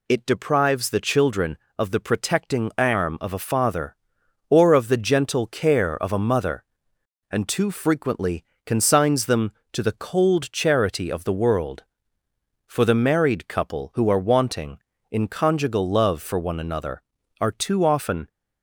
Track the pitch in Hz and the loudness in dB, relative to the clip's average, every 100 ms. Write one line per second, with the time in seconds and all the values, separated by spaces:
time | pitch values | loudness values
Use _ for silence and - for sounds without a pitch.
0 | _ 123 - 117 - 143 143 135 117 104 | _ -2 0 -4 0 2 2 0 -2 -2
1 | - 139 143 98 82 73 _ - 104 95 | 0 2 2 2 -2 -4 _ -6 -2 -2
2 | - 117 - 165 _ 127 110 - 127 110 | -2 -4 0 -2 _ -4 -2 0 0 0
3 | 85 80 90 92 - 131 123 87 71 _ | -2 -4 -6 -8 -4 0 0 -2 -8 _
4 | _ _ _ _ _ 156 170 147 113 127 | _ _ _ _ _ 6 6 4 4 -2
5 | 101 139 139 135 113 - 156 139 87 78 | 2 0 2 -2 -4 -2 0 2 0 -2
6 | 95 101 107 127 87 69 _ _ _ _ | -4 -2 0 0 -2 -6 _ _ _ _
7 | _ _ _ 107 98 - 202 - 160 151 | _ _ _ -6 -4 -2 -4 -2 -2 -2
8 | 131 117 92 82 _ _ - 113 - 147 | -4 -4 -4 -4 _ _ -4 0 4 4
9 | 147 143 117 117 110 _ _ - 107 - | 4 0 2 0 0 _ _ -4 -4 -4
10 | - 180 185 180 135 - 160 143 101 - | -6 0 2 2 -2 -2 0 2 0 -2
11 | 85 82 98 95 120 98 73 67 _ _ | -6 -4 -4 0 2 2 -2 -10 _ _
12 | _ _ _ _ _ _ _ - 117 113 | _ _ _ _ _ _ _ 0 2 4
13 | 123 165 156 98 - - 80 76 69 - | 2 2 2 0 -4 -6 -4 -6 -6 -2
14 | 110 98 95 127 127 - 73 73 _ _ | 2 2 2 2 2 -6 -10 -14 _ _
15 | _ 110 107 - 156 156 143 107 92 104 | _ -4 -4 0 0 0 0 0 0 2
16 | 110 80 - 95 85 82 82 80 71 65 | 2 0 -4 -4 -4 -4 -6 -6 -8 -12
17 | _ _ _ _ 110 - - 196 165 147 | _ _ _ _ -4 -4 -2 0 2 0
18 | - 87 76 _ _ _ | -2 -6 -8 _ _ _